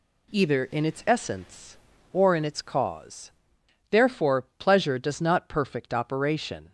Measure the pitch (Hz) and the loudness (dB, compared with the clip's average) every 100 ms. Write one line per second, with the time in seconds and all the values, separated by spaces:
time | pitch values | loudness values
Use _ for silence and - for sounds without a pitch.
0 | _ _ _ 208 170 135 127 151 156 - | _ _ _ 0 2 2 -2 -2 -4 -2
1 | - 240 - 98 90 - - - _ _ | 0 0 0 -10 -12 -20 -20 -20 _ _
2 | _ 180 190 170 151 - - 147 107 78 | _ 2 4 2 -2 -8 -4 -2 -2 -6
3 | 58 - - _ _ _ _ _ _ 208 | -16 -20 -20 _ _ _ _ _ _ 4
4 | 254 - 151 131 - _ - 196 156 127 | 4 2 0 0 -4 _ 4 4 2 -2
5 | 147 135 165 175 _ 156 135 120 _ 120 | -4 -2 0 0 _ -4 -4 -6 _ -6
6 | 120 135 143 156 - 82 80 | -4 -2 -2 -2 -6 -12 -12